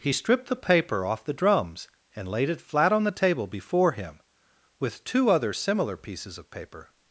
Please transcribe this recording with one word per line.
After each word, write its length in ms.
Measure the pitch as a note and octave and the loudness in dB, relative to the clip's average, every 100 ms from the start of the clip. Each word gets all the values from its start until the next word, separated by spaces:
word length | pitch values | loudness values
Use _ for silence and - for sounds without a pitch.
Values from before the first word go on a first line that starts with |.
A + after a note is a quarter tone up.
He 120 | C#3+ | 0
stripped 360 | C3+ - B3+ - | -2 2 0 0
the 80 | - | -6
paper 480 | - F3 - G#2 | 4 4 4 -2
off 220 | F#2 A2 - | 0 -2 -4
the 80 | |
drums 520 | - F#3+ F#3 F2 E2+ - _ _ - | 0 2 2 0 -10 -18 _ _ -12
and 100 | F#2 | -6
laid 220 | G#2+ C#3 | -2 -2
it 140 | D#3+ | -4
flat 280 | - D3 E3+ | -2 2 2
on 140 | G#3+ | 2
the 80 | G#3+ | 0
table 340 | F#3+ F#3 D3+ G2 | 0 0 0 -4
before 460 | G2+ - F3 F#3 | -8 -2 2 2
him, 280 | G#2 F2 D#2 _ _ _ _ _ _ | 0 -10 -14 _ _ _ _ _ _
with 240 | B2 - | -6 -6
two 260 | - B3+ B3 | -2 2 4
other 240 | E3+ A2+ | 4 2
similar 460 | - - G#3+ B2 F#2 | -2 -2 0 -2 -4
pieces 400 | - F#2 G2+ F2 | -10 -12 -12 -16
of 140 | - | -14
paper. 400 | F#2 D#2 D#2+ - _ _ | -14 -14 -16 -20 _ _